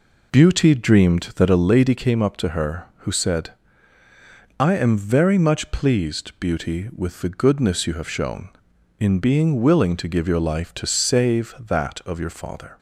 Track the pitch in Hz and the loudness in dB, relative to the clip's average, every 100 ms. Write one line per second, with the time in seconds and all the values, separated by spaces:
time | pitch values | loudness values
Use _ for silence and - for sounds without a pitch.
0 | _ _ _ 127 170 180 165 135 110 107 | _ _ _ 6 6 6 2 2 4 6
1 | 90 87 - - 92 90 87 120 131 123 | 6 2 -2 0 2 4 4 2 2 0
2 | 127 117 101 - 92 80 76 85 - _ | -2 0 -2 -4 -6 -4 -6 -8 -16 _
3 | - - - 82 - _ _ _ _ _ | -6 -4 -2 -4 -6 _ _ _ _ _
4 | _ _ - - _ _ 147 196 123 107 | _ _ -20 -20 _ _ 0 2 2 0
5 | 101 127 180 196 156 151 - - 139 113 | 0 2 2 2 2 0 -4 -2 0 0
6 | 80 76 - _ 90 82 - 82 104 - | -2 -8 -14 _ -4 -4 -4 -8 -8 -8
7 | 90 - 90 - 127 143 113 87 - 80 | -8 -6 -8 2 2 2 -2 -2 -6 -6
8 | 78 - 69 53 - _ _ _ _ _ | -8 -6 -6 -8 -16 _ _ _ _ _
9 | 104 92 123 143 160 131 127 170 92 85 | 0 0 2 2 0 2 2 2 2 -2
10 | 87 85 82 85 82 80 85 - - - | -2 -2 0 -2 -2 -4 -6 -10 -6 -4
11 | - 123 123 117 113 - 113 85 69 - | -2 0 0 -2 -6 -16 -4 -4 -4 -10
12 | - 85 82 - - - - - | -12 -8 -8 -10 -14 -14 -18 -20